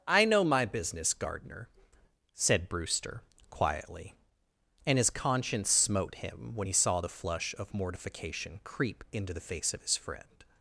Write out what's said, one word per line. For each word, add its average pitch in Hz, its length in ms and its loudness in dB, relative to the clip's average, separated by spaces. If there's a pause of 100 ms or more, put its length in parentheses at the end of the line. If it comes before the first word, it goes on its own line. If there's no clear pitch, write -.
"I 196 180 8
know 214 180 6
my 135 220 6
business, 82 480 -2
Gardner," - 560 -6 (640)
said - 360 2
Brewster, - 540 -2 (280)
quietly, 78 640 -2 (680)
and 139 140 4
his 120 140 4
conscience 127 580 0
smote - 460 2
him 113 400 -8
when 101 120 -2
he 95 80 -4
saw 90 280 2
the 85 100 -2
flush - 480 -4
of - 160 -8
mortification 90 920 -6
creep - 480 -4
into 98 220 -4
the 87 80 -6
face - 320 -4
of - 80 -10
his - 160 -2
friend. - 480 -12 (160)